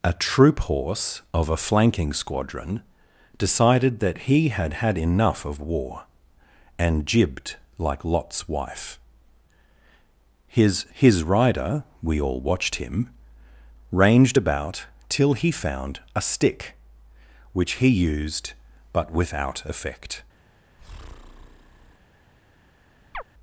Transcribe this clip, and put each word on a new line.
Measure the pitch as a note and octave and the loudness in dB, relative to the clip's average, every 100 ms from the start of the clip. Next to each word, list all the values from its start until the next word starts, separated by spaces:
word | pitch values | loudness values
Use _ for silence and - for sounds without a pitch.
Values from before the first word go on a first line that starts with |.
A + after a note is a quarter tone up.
A | F2+ | 0
troop | - - - C#3+ D3 | -2 -2 6 6 6
horse | - C#2+ C#2 G#2 - - _ | -4 -4 -4 -6 -8 -12 _
of | E2 D#2 | 0 0
a | D#2+ | -2
flanking | - G#2+ A2+ G2+ D2+ | 0 4 4 2 -4
squadron | C#2 - C#2 C2+ C2+ D#2+ A2 _ _ _ _ _ _ | -4 -6 -8 -8 -10 -8 -10 _ _ _ _ _ _
decided | G2 - A#2 B2+ B2+ A#2 | -4 4 4 4 2 0
that | G2 E2 - | -2 -2 2
he | D3 D#3 | 2 2
had | G#2 D#2+ | -2 -4
had | C#2+ A2+ F2+ | -2 -2 0
enough | E2 F2+ A2 - | 0 2 2 0
of | D2 D2 | -8 -10
war, | D2 E2 B1+ A#1 - _ _ _ _ _ _ - | -4 -4 -4 -12 -18 _ _ _ _ _ _ -4
and | E2+ D#2+ | 0 0
jibbed | D2 A#2 E2+ C2 - - _ - | 0 2 2 -2 -14 -16 _ -6
like | D#2+ C2+ | -6 -4
Lot's | E2+ E2 - - - | -2 -2 -4 -12 -8
wife. | D2+ B1+ - - - _ _ _ _ _ _ _ _ _ _ _ _ _ _ _ | -6 -6 -12 -14 -18 _ _ _ _ _ _ _ _ _ _ _ _ _ _ _
His | - G#2+ F2 - | 2 4 2 -8
His | - C3 F#2 | 4 6 6
rider | D#2+ G2+ B2 F#2 D2 D3 - _ | 2 2 2 0 -2 -4 -8 _
(we | D#2+ D2+ | -4 -2
all | C#2 B1+ | -2 -2
watched | C2+ F#2 - - | -2 -2 -4 -6
him) | B1+ E2+ B2 - - - - - - - - | -6 -4 -4 -10 -20 -20 -20 -20 -20 -20 -4
ranged | F#2 G2 A#2+ C3 C3 | 4 6 8 6 4
about | E2+ C#2+ D2+ - - - - | 0 -2 -6 -10 -18 -20 -8
till | - C#3+ | 0 0
he | B2+ E3+ | 2 -2
found | - D#2+ C2+ C2+ C#2 - | -2 -6 -6 -8 -10 -8
a | - | -6
stick, | - - D3 - - - - - - - - - - | -6 0 0 0 -16 -18 -20 -20 -20 -20 -20 -20 -8
which | F#2 F2 - | -4 -2 2
he | C3 | 4
used, | G#2+ E2+ D2 D2+ - - - - - - | 4 2 0 -4 -8 -12 -18 -20 -20 -4
but | F2 - | -4 -2
without | D#2+ F2 C#2+ C#2 - | -2 -2 -4 -6 -8
effect. | D#2 - D2+ C2 - - - _ _ _ _ _ - - - - - - - - - - - _ _ _ _ _ _ _ _ _ _ _ _ - - - | -10 -8 -10 -12 -14 -14 -16 _ _ _ _ _ -20 -18 -18 -20 -20 -20 -20 -20 -20 -20 -20 _ _ _ _ _ _ _ _ _ _ _ _ -18 -18 -20